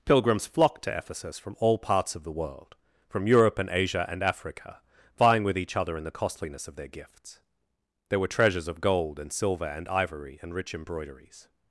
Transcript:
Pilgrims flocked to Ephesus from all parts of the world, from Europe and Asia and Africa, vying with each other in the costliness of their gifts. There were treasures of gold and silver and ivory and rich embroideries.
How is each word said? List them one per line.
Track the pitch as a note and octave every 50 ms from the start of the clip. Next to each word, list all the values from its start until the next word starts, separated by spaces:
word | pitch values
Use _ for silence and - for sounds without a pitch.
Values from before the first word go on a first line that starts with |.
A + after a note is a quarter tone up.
| _
Pilgrims | - D3 C3 G#2+ A#2 A2 G2+ -
flocked | - _ D#3+ D#3+ D3+ - - -
to | - -
Ephesus | E2+ - - - - - E2+ -
from | - - G2 G#2 _
all | A2+ A2+ A2+
parts | G#2+ - - G2+ F#2+ - - -
of | F2 D#2
the | E2
world, | D#2 D#2+ D#2+ C#2+ C2+ C2+ - _ - _ _ _ _ _ _
from | _ - G2+ F#2+
Europe | G#2+ B2 A#2+ A2+ G#2+ - -
and | F#2+ F#2
Asia | F2 F2+ F#2+ F#2 - F2+ F2 -
and | - F#2 F#2+
Africa, | F#2+ F2+ - - - - - - - - - _ _ _ _ _ _ _
vying | - A#2+ A#2 A2+ A2 G#2
with | G2+ F2+
each | F#2 F2+ - -
other | G#2 F2+ F2 E2
in | D#2+ D#2+
the | D#2+
costliness | - - A2 F#2 - - - D#2 C#2+ C2 -
of | - C#2+
their | D2 C#2+
gifts. | C2+ - - - - _ _ _ - - _ _ _ _ _ _ _ _ _ _ _ _ _ _ _
There | G#2 G2
were | F#2+
treasures | F#2 - - A#2 G#2+ F2+ F2+ D#2
of | E2 D#2+ E2
gold | - G2+ F#2+ F2+ E2 D2+ D2 C#2+
and | D2+ D2
silver | - - A2 G2 F#2 D#2+ E2
and | D2+ D2 D#2 F2
ivory | - F#2 F#2+ F#2 E2 D#2+ D2 D2 C2+ C2 -
and | - E2+ E2+
rich | F#2 F#2 - -
embroideries. | E2 D#2+ - E2+ D#2+ D2+ C#2+ C2+ B1+ - _ - - - _ _ _ _ _